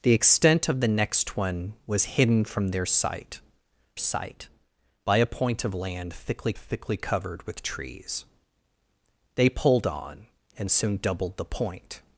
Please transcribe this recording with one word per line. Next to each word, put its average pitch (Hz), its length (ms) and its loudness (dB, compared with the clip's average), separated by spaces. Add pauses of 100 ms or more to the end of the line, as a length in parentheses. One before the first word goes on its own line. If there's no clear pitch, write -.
The 123 100 6
extent - 540 6
of 143 140 0
the 123 60 2
next 107 500 0
one 92 360 -2 (120)
was 104 200 0
hidden 113 380 4
from 101 260 -2
their 92 180 -2
sight - 520 -4 (600)
sight - 480 -6 (580)
by 101 140 4
a 120 80 4
point 123 360 -2
of 98 120 -2
land 90 380 -6
thickly - 420 -4
thickly - 420 -6
covered 92 500 -4
with - 160 -10
trees. - 640 -10 (1080)
They 127 140 4
pulled 127 380 4
on, 76 400 -6 (320)
and 101 120 -4
soon 104 280 0
doubled 95 400 -2
the 92 80 -4
point. - 560 -6 (140)